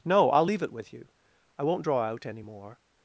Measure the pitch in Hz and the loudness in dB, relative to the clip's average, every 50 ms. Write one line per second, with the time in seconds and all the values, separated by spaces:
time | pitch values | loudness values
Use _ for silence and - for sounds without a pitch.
0 | _ 165 185 202 170 123 135 151 165 180 214 190 165 - 113 113 110 - - 120 | _ 4 4 6 6 6 6 4 4 4 0 -2 -4 -6 -6 -12 -14 -14 -16 -18
1 | - _ _ _ _ _ _ _ _ _ _ - 143 151 180 - 151 156 139 123 | -20 _ _ _ _ _ _ _ _ _ _ -4 -2 -2 -2 0 -2 0 0 0
2 | 113 110 113 117 - 123 107 110 104 104 107 101 98 104 120 _ _ _ _ _ | 0 -2 -4 -6 -8 -12 -12 -12 -14 -16 -16 -16 -18 -18 -20 _ _ _ _ _